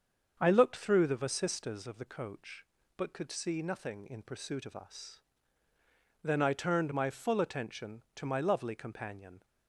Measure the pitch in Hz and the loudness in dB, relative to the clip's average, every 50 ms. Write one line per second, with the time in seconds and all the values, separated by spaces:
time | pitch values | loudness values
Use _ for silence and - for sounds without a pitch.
0 | _ _ _ _ _ _ _ _ - 170 190 220 254 - - - - - 208 185 | _ _ _ _ _ _ _ _ 6 8 10 8 8 6 4 -8 2 6 6 6
1 | 170 139 139 120 139 131 - - - 175 - - - 127 110 101 95 123 107 107 | 6 6 2 0 0 -2 -2 -2 -2 -2 -4 -4 -6 -6 -6 -6 -8 -10 -10 -10
2 | 123 _ - - 127 104 101 - - - - - _ _ _ _ _ _ _ - | -12 _ -8 -8 -8 -8 -8 -12 -14 -16 -16 -16 _ _ _ _ _ _ _ -6
3 | 180 170 - - 160 - - - - 175 165 160 160 170 185 - - 131 107 101 | -6 -6 -4 -8 -8 -8 -6 -6 -2 -2 -2 -2 -2 -4 -4 -4 -6 -8 -8 -8
4 | 101 - 131 110 - - 131 - - - 147 135 - - - 98 95 - - - | -10 -12 -12 -12 -10 -10 -12 -10 -6 -6 -6 -6 -6 -8 -12 -12 -14 -14 -16 -16
5 | - - - - _ _ _ _ _ _ _ _ _ _ _ _ _ _ _ _ | -16 -16 -18 -20 _ _ _ _ _ _ _ _ _ _ _ _ _ _ _ _
6 | _ _ _ _ - 151 151 147 147 139 135 - - 170 175 170 165 147 139 139 | _ _ _ _ -2 0 2 4 4 4 2 2 0 2 2 2 2 2 0 0
7 | 135 135 - - - 240 226 208 175 - - 143 117 107 - - 120 104 107 113 | 0 -2 -2 -2 0 0 2 2 2 0 -2 -6 -6 -6 -8 -10 -10 -10 -12 -14
8 | _ _ _ - - 135 131 131 147 190 202 151 123 117 110 - - 113 107 - | _ _ _ -8 -4 -2 -2 0 2 2 2 2 0 -6 -6 -6 -8 -10 -8 -8
9 | 117 104 101 98 98 92 90 95 _ _ _ _ _ | -10 -10 -10 -12 -16 -18 -18 -20 _ _ _ _ _